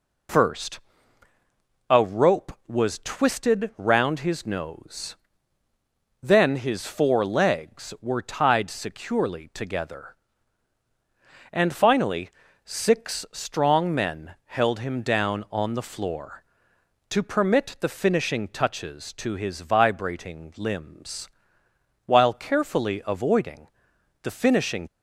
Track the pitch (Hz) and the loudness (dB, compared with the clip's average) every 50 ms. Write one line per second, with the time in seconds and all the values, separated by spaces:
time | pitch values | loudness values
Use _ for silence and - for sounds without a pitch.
0 | _ _ _ _ _ - - 156 117 82 76 - - - - - _ _ _ _ | _ _ _ _ _ 2 4 4 4 4 0 -6 -10 -12 -12 -14 _ _ _ _
1 | _ _ _ _ _ _ _ _ _ _ _ _ _ _ _ _ _ _ 127 123 | _ _ _ _ _ _ _ _ _ _ _ _ _ _ _ _ _ _ 6 6
2 | 113 92 101 107 139 170 196 - _ - - _ _ - 117 117 113 104 - - | 6 4 2 4 6 6 6 4 _ -14 -20 _ _ -4 0 0 0 0 -2 -6
3 | _ - - - 277 254 - - - 240 226 202 226 220 _ - 98 110 113 117 | _ -12 -4 0 0 0 0 0 0 0 0 0 -2 -8 _ -4 2 4 4 4
4 | 123 139 156 139 135 175 170 - - 110 101 92 80 80 80 - - - - - | 4 2 -2 -2 -4 -4 -4 -4 -4 -4 -4 -4 -4 -8 -10 -16 -20 -18 -14 -14
5 | - - - _ _ _ _ _ _ _ _ _ _ _ _ _ _ _ _ _ | -14 -14 -14 _ _ _ _ _ _ _ _ _ _ _ _ _ _ _ _ _
6 | _ _ _ _ - 127 190 220 185 139 139 135 120 135 110 92 - - - - | _ _ _ _ 2 4 6 6 6 4 0 -2 -2 -4 -4 -4 -6 -10 0 0
7 | 151 135 127 113 104 98 104 139 190 185 98 80 80 76 _ - - - - - | 2 4 4 4 2 2 2 2 2 2 0 -2 -6 -16 _ -18 -16 -16 -16 -12
8 | - 117 127 120 - - - - 156 135 123 113 107 92 - - - 107 _ - | -6 -4 -4 -4 -6 -8 -4 0 4 4 4 4 2 -4 -8 -10 -10 -10 _ -12
9 | - - 233 233 170 104 90 80 80 78 _ - 113 87 95 87 82 78 73 69 | -8 -4 -2 -2 0 -2 -4 -8 -12 -16 _ -10 -8 -4 -4 -4 -4 -6 -10 -16
10 | 71 - _ _ _ _ _ _ _ _ _ _ _ _ _ _ _ _ _ _ | -16 -20 _ _ _ _ _ _ _ _ _ _ _ _ _ _ _ _ _ _
11 | _ _ _ _ _ _ - - - - - 170 175 175 - - - 220 269 269 | _ _ _ _ _ _ -20 -20 -20 -8 -2 0 0 0 2 4 4 6 6 4
12 | 175 104 90 85 90 - _ _ _ _ _ _ _ - - - - - 233 233 | 2 0 -2 -4 -6 -10 _ _ _ _ _ _ _ -12 -10 -4 2 2 2 2
13 | _ - - - - _ - - - - - 160 143 143 151 160 175 180 160 135 | _ -10 -10 -10 -10 _ -14 -14 -12 -6 -2 0 2 4 4 2 2 0 0 0
14 | 104 87 78 78 78 82 87 _ _ _ - 131 120 117 120 107 120 135 131 127 | 0 -2 -4 -8 -14 -18 -20 _ _ _ 0 2 2 2 2 -2 -6 -6 -6 -4
15 | 110 123 113 107 104 101 101 104 107 _ - 107 107 110 117 123 120 - - - | -2 0 0 0 0 0 -2 -4 -8 _ -4 -2 -2 -2 -2 -6 -6 -8 -8 -6
16 | 104 90 82 76 71 - - - _ _ _ _ _ _ _ _ _ _ _ _ | -4 -4 -4 -6 -10 -14 -18 -20 _ _ _ _ _ _ _ _ _ _ _ _
17 | _ _ - 202 196 - - 214 202 190 214 277 277 - - - - 160 - - | _ _ -4 -4 -4 0 -2 0 2 4 2 2 0 -2 -8 -6 -6 -6 -4 0
18 | - 190 180 165 - - 147 117 107 92 - - 135 120 - - - 78 71 73 | 0 2 2 2 0 -2 -4 -4 -4 -6 -2 -2 -2 -2 -2 -6 -10 -12 -12 -12
19 | - - - - - 120 104 92 104 98 90 82 87 82 110 110 113 113 101 90 | -16 -16 -14 -8 -6 -6 -4 -4 -6 -6 -6 -8 -2 2 6 6 6 6 4 0
20 | 98 90 87 87 - 92 82 80 82 78 _ - 107 110 104 87 78 78 85 - | -6 -6 -6 -6 -10 -14 -14 -14 -16 -16 _ -6 -4 -4 -4 -4 -6 -12 -20 -18
21 | - - - - - - _ _ _ _ _ _ _ _ _ _ _ _ _ _ | -14 -12 -12 -12 -12 -16 _ _ _ _ _ _ _ _ _ _ _ _ _ _
22 | _ - 123 123 123 120 113 _ - - 277 294 294 - - 165 117 107 95 104 | _ 4 6 6 6 6 2 _ -4 -2 0 0 0 0 -2 -2 -2 0 -4 -4
23 | - 104 101 90 117 147 220 226 - - 73 76 78 _ _ _ _ _ _ _ | -4 -4 -4 -2 0 0 2 0 0 -4 -12 -16 -20 _ _ _ _ _ _ _
24 | _ _ _ _ _ 123 - - - 262 254 196 - - - 95 85 - _ _ | _ _ _ _ _ -10 -6 0 2 4 4 4 0 -2 -6 -6 -8 -10 _ _